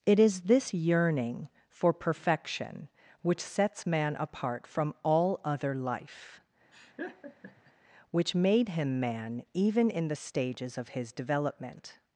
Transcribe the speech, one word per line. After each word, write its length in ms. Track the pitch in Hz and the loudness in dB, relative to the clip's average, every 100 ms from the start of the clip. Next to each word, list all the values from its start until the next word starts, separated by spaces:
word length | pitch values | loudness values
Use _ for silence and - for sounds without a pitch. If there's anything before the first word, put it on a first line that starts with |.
It 160 | - 208 | 4 6
is 220 | 220 185 | 6 4
this 320 | 180 254 - | 2 2 4
yearning 720 | 180 160 170 170 147 117 123 147 _ _ | -2 2 4 4 2 -2 -6 -12 _ _
for 240 | - 175 | 2 2
perfection 960 | 165 - 156 - 156 - - - - 147 _ - _ | 2 -4 -2 0 0 -2 -8 -8 -10 -16 _ -20 _
which 180 | 170 170 | -2 -2
sets 460 | - - 202 - | -2 0 0 0
man 300 | 180 160 151 147 | -2 0 0 -2
apart 460 | 151 - 131 120 | -6 -4 -6 -6
from 300 | - - 151 - | -6 -2 -2 -2
all 380 | 156 156 180 196 | 2 2 2 -2
other 300 | 151 143 139 | -4 -2 -2
life, 680 | 135 127 120 - - - - _ _ _ - - - 339 - 254 - - _ _ _ _ - _ | -2 -4 -6 -8 -20 -20 -20 _ _ _ -20 -20 -12 -12 -12 -20 -20 -20 _ _ _ _ -20 _
which 240 | 170 170 | -2 0
made 340 | 180 190 220 233 | 2 4 4 2
him 300 | 165 139 131 | 0 0 0
man 420 | 123 113 113 120 - | -2 -2 -6 -8 -6
even 380 | 180 208 220 233 | 0 2 4 2
in 200 | 170 160 | 0 -2
the 60 | |
stages 600 | 151 - 151 127 123 127 127 | -4 -4 -2 -2 -4 -8 -8
of 120 | 120 | -8
his 220 | 131 117 | -8 -8
development. 880 | - 127 147 143 - 127 - - - _ | -8 -2 -2 -2 -6 -14 -14 -20 -20 _